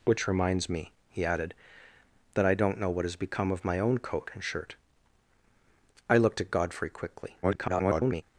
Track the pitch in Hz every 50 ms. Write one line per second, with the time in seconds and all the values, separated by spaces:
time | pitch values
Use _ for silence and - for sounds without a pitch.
0 | _ - 113 - - - 95 92 90 92 92 92 87 - 87 82 - - _ _
1 | _ _ _ 98 87 85 85 80 82 82 - _ - - - - - - - _
2 | _ _ _ _ _ _ _ 107 98 95 95 95 107 98 98 101 104 92 87 87
3 | 87 87 85 - 98 - - - 98 95 95 90 - 92 87 92 101 117 127 120
4 | - - - 78 - - - 107 - - - - - - - _ _ _ _ _
5 | _ _ _ _ _ _ _ _ _ _ _ _ _ _ _ _ _ _ _ -
6 | _ - 120 117 113 107 - - 90 - - 90 87 85 - - - 78 _ -
7 | - - _ - - - - _ - 92 101 - - 107 92 90 92 95 78 82
8 | 117 131 - 82 - _ _